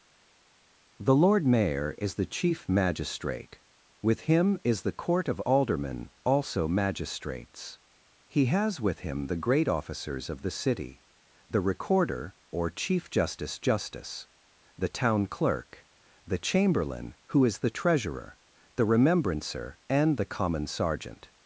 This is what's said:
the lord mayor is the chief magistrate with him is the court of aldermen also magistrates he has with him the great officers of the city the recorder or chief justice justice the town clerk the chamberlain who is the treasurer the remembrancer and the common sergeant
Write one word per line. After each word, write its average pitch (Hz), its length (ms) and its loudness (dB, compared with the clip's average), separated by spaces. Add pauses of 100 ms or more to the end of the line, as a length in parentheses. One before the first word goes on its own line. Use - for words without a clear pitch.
(1000)
the 127 160 4
lord 180 300 4
mayor 80 540 4
is 98 160 -4
the 95 100 0
chief - 420 -2
magistrate 80 920 0 (420)
with 110 200 2
him 175 420 2
is 117 180 0
the 98 100 -2
court 175 380 -2
of 95 120 -4
aldermen 71 680 0 (160)
also 131 420 0
magistrates 80 1080 -4 (500)
he 139 200 2
has 185 340 -2
with 98 200 0
him 71 260 -4
the 85 100 -2
great 127 320 0
officers 76 580 -4
of 71 140 -8
the 92 80 -4
city 80 540 -4 (480)
the 104 100 2
recorder 92 720 -2 (160)
or 85 220 -2
chief - 400 -4
justice - 480 -2
justice - 680 -4 (480)
the 90 140 -2
town 107 380 0
clerk - 600 -4 (380)
the 95 140 -2
chamberlain 80 720 0 (140)
who 139 180 4
is 113 140 0
the 120 120 0
treasurer 90 680 -2 (360)
the 120 100 4
remembrancer 104 920 2 (100)
and 143 300 2
the 107 80 0
common 82 400 -2
sergeant 73 640 -4 (160)